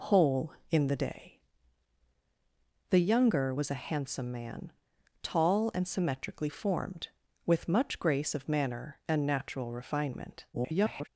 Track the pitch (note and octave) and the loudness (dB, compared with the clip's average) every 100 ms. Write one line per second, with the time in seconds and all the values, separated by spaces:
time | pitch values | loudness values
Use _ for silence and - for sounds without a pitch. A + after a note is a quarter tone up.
0 | - G3+ D3+ C3+ - - - D#3 C#3 C#3+ | 4 6 6 2 -2 -10 0 2 2 0
1 | C3 - - _ _ _ _ _ _ _ | -2 -6 -16 _ _ _ _ _ _ _
2 | _ _ _ _ _ _ _ _ _ F#3 | _ _ _ _ _ _ _ _ _ 4
3 | F3 A#3 B3 D#3+ C3+ C3 D3 C3 - D3+ | 4 4 4 4 0 -2 -2 -4 -4 -4
4 | C3+ - B2 B2 A#2 - - _ _ _ | -4 -6 -6 -6 -8 -10 -12 _ _ _
5 | _ _ - E3+ D#3+ G3+ A3+ - F3+ - | _ _ -4 2 4 2 0 -2 -2 0
6 | F3 C3+ - - D3+ - G3+ F3+ - - | 0 -2 -6 -4 -6 -2 -2 -2 -4 -8
7 | - _ _ _ - E3 - G3 - - | -12 _ _ _ 0 0 2 0 0 -2
8 | E3 C#3 D3+ D3 - D3+ C3+ A#2+ C#3 - | 0 0 -2 -6 -2 0 0 -4 -10 -12
9 | - D3+ C#3+ C#3 - C#3 A#2+ A#2+ - D3 | -2 0 2 -2 -4 -6 -6 -8 -4 -4
10 | D3 - - - - B2 B2 D#3+ G#3+ - | -2 -6 -10 -14 -10 -4 -2 0 0 -2
11 | A#3 | -12